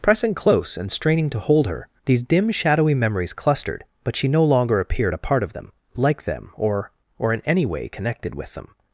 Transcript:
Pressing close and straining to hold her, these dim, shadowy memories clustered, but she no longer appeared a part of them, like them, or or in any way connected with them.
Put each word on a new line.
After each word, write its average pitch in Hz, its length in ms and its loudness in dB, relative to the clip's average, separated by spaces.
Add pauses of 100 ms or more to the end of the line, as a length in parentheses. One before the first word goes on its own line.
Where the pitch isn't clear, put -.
Pressing 220 320 2
close - 440 0
and 95 140 -6
straining 156 380 0
to 113 100 -4
hold 151 280 2
her, - 200 -6 (180)
these 123 180 2
dim, 196 260 2
shadowy 156 460 2
memories 107 380 -2
clustered, - 500 -2 (200)
but 113 120 -4
she - 120 -2
no 156 160 4
longer 123 360 4
appeared 95 340 0
a 78 60 -6
part 135 240 0
of 95 100 -6
them, - 200 -14 (220)
like 139 300 0
them, 65 320 -6
or 104 340 -2 (280)
or 113 160 0
in 110 80 -6
any 165 240 2
way 73 200 -4
connected 95 480 -8
with 71 200 -10
them. - 200 -16 (200)